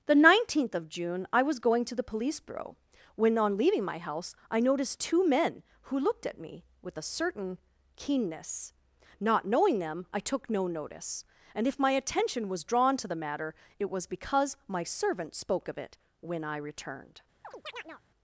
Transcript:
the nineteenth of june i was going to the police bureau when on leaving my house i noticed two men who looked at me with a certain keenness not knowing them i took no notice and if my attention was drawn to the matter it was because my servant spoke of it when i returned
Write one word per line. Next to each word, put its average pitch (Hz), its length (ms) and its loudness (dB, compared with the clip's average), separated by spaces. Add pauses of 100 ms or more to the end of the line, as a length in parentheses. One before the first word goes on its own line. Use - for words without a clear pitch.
the 294 80 6
nineteenth 311 580 6
of 165 160 -4
june 175 420 -4
i 240 120 6
was 277 160 0
going 240 260 2
to 240 100 -8
the 214 80 -2
police 240 360 -4
bureau - 360 -10 (400)
when 226 220 4
on 208 180 4
leaving 262 300 4
my 160 140 -6
house 170 360 -8 (140)
i 226 100 0
noticed 262 400 2
two 359 280 2
men 277 340 2 (220)
who 269 160 -4
looked 339 260 -2
at - 140 -8
me 160 260 -14 (160)
with - 160 -10
a 156 60 -8
certain 202 560 -4 (360)
keenness 190 800 -4 (460)
not 214 260 2
knowing 269 320 4
them 170 340 -6
i 208 80 -2
took - 300 -4
no 196 160 0
notice 151 580 -6 (300)
and 226 140 0
if 277 100 -2
my 269 140 2
attention 269 580 -2
was 185 140 -4
drawn 254 340 2
to 220 100 -8
the 165 140 -4
matter 151 320 -6 (240)
it 196 140 -4
was 185 160 -4
because 277 500 -2 (100)
my 180 160 -4
servant 180 520 -2
spoke - 320 0
of 147 100 -8
it - 220 -14 (200)
when 165 240 -6
i 151 140 -6
returned 147 640 -12 (1040)